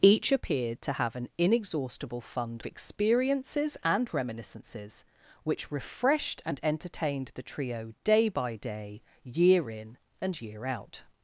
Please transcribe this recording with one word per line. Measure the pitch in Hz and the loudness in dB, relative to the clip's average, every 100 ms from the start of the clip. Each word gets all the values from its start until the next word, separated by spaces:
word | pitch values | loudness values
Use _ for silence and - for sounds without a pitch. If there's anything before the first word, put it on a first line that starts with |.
Each | 196 220 - | 8 8 4
appeared | 269 - 139 120 120 | 0 0 -2 -2 -2
to | - | -2
have | 139 120 127 | 0 -2 -2
an | 120 - | -8 0
inexhaustible | 175 233 202 156 131 - 123 123 | 2 4 2 -2 -2 -6 -6 -8
fund | - - 117 117 | -6 -4 -4 -6
experiences | - - - - 208 240 262 277 262 294 302 - | -8 -4 -6 0 2 4 2 -2 -2 -2 0 0
and | 165 196 247 | 0 0 0
reminiscences | 147 123 113 - 104 - 110 104 - - _ - - | -2 -2 -6 -6 -4 -4 -4 -6 -8 -8 _ -20 -8
which | 156 - - | -4 -2 -2
refreshed | 147 - - 254 302 - - | -6 -6 0 2 2 0 -4
and | - 175 | -6 -2
entertained | 156 151 175 - 156 139 131 | -2 -2 -4 -2 -2 -2 -6
the | - | -8
trio | - - 127 117 113 - | -10 -6 -4 -4 -8 -4
day | 208 220 226 | 4 4 4
by | 147 123 | 0 -4
day | 113 123 107 104 104 _ _ | -4 -6 -6 -8 -12 _ _
year | 127 127 180 185 120 | -8 4 6 6 4
in | 110 110 117 _ _ | -8 -12 -16 _ _
and | 190 175 | -6 -4
year | 110 107 | -8 -6
out. | 127 117 - - - _ | -4 -6 -8 -16 -18 _